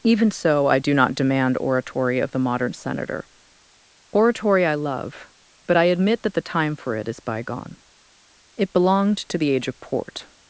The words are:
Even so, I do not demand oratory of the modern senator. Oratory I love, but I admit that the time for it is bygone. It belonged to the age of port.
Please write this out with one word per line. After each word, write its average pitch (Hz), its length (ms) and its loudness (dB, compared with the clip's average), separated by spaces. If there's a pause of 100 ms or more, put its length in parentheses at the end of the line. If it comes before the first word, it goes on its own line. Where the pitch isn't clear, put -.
Even 226 280 4
so, 147 360 2
I 135 120 4
do 139 160 0
not 139 220 4
demand 135 420 2
oratory 127 640 -2
of - 120 -2
the 131 80 -4
modern 123 340 -2
senator. - 540 -8 (840)
Oratory 208 540 2
I 151 100 0
love, 147 520 -8 (400)
but 170 100 4
I 170 100 6
admit 185 380 2
that - 100 -2
the 165 80 -2
time 156 340 -2
for 120 200 -6
it 107 140 -6
is 113 100 -8
bygone. 117 580 -8 (800)
It 196 160 -2
belonged 196 460 2
to - 200 -8
the 151 140 0
age 131 160 0
of - 120 -8
port. - 480 -8 (220)